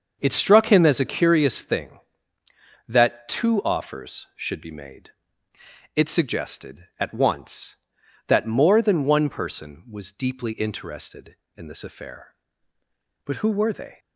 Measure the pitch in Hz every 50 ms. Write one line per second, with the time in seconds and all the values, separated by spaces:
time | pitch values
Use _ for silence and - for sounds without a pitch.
0 | _ _ _ _ - 135 - - - - 202 220 214 - 214 185 170 156 131 -
1 | 131 - - - 170 170 170 156 147 131 - - - _ 113 85 73 67 - -
2 | _ _ _ _ _ _ _ _ _ _ _ _ _ _ _ _ _ - 113 123
3 | 120 120 - - - - - - - 233 226 208 - 107 92 80 - - - 67
4 | 64 64 - - - _ _ - - - 98 80 - 82 78 76 71 69 65 -
5 | _ - _ _ _ _ _ _ _ _ _ _ - - - - _ _ _ 156
6 | 156 - - - 147 120 107 87 71 - - - - 67 67 82 87 _ _ _
7 | 101 98 - 113 135 113 82 69 - - - - - - - _ _ _ _ _
8 | _ _ _ _ _ - 120 107 - 113 110 123 151 175 202 226 214 220 185 160
9 | 139 139 147 151 151 143 - - 92 85 - - 80 76 71 73 95 123 104 104
10 | 95 - - - 131 127 127 127 123 113 110 - 107 107 101 - - 85 76 71
11 | - - - 76 69 - - _ _ _ _ - 85 76 73 - - 80 - -
12 | - 65 62 - - _ _ _ _ _ _ _ _ _ _ _ _ _ _ _
13 | _ _ _ _ _ - 135 - - 220 208 202 208 226 202 - - - - _
14 | _ _ _